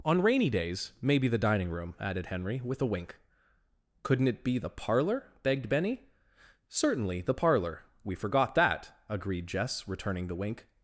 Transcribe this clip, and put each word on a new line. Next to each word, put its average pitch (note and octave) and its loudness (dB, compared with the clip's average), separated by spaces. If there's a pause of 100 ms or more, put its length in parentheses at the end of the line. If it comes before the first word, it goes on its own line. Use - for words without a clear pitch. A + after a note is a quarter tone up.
"On E3 4
rainy A3+ 4
days, F2+ -2
maybe C3 2
the A#2 2
dining G#2 2
room," E2+ -6
added F#2 -4
Henry F#2+ -4
with B2+ -4
a C#3 2
wink. F#2 -4 (880)
"Couldn't C3 2
it A#2 -2
be B2+ 0
the - -4
parlor?" E3 0 (140)
begged C3+ 0
Benny. F3 -2 (680)
"Certainly, G#2+ 0
the B2+ 0
parlor! G#2 2 (200)
We F#2+ -4
forgot B2 0
that," C#3+ 0 (120)
agreed F#2 -4
Jess, F#2+ -4
returning F#2 -4
the F2 -4
wink. G#2 -6 (160)